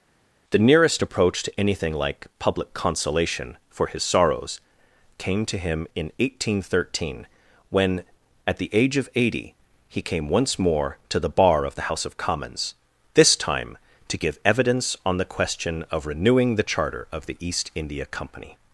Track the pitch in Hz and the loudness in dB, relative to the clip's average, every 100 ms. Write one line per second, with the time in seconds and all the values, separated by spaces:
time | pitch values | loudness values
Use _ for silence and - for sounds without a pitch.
0 | _ _ _ _ _ 101 113 156 160 - | _ _ _ _ _ 4 6 8 6 2
1 | 98 - 92 - - - 101 95 82 78 | -4 2 2 2 -8 -2 0 0 -4 -2
2 | 71 - - _ 107 87 - - 90 78 | -4 -6 -16 _ -2 -2 -8 -4 -4 -2
3 | - 78 85 - 62 60 _ - 80 - | -2 0 -2 -4 -10 -16 _ -4 -4 -4
4 | - 98 85 62 64 - _ _ _ _ | 0 4 4 2 -6 -14 _ _ _ _
5 | _ - - 98 113 101 85 80 80 - | _ -10 -4 -2 -2 -4 -4 -4 -4 -8
6 | 78 - 131 _ - 101 - 92 - - | -8 -2 -2 _ -2 -2 0 -2 -2 -6
7 | 82 73 - _ _ _ _ 95 95 92 | -6 -8 -16 _ _ _ _ 2 2 0
8 | - _ _ _ - - 90 104 135 139 | -6 _ _ _ -4 -4 0 2 2 0
9 | 123 120 120 67 52 _ _ _ _ 101 | -2 0 0 -2 -10 _ _ _ _ -8
10 | - 87 73 95 135 - 90 78 69 - | -4 -4 0 0 0 0 0 2 -2 -8
11 | _ - 80 - - 76 69 - - 82 | _ -4 0 4 6 6 0 -6 -6 -4
12 | - - - 80 64 - - - _ _ | -6 -6 -4 -4 -6 -8 -10 -10 _ _
13 | _ - 160 - - 67 58 - _ _ | _ 6 6 4 0 -4 -6 -16 _ _
14 | - - - - 101 113 123 127 - - | -10 -4 -4 0 2 4 2 0 -4 -4
15 | 95 90 92 - 92 - 85 80 78 80 | -2 -2 -2 -2 -4 -2 -6 -6 -6 -6
16 | 76 78 101 127 123 107 - - 73 62 | -4 0 4 4 4 0 -2 -2 -4 -6
17 | 60 80 - - 87 - - - 78 71 | -10 -12 -10 -8 -6 -6 -6 -8 -8 -8
18 | 67 - 139 - - - _ | -8 -10 -12 -14 -20 -20 _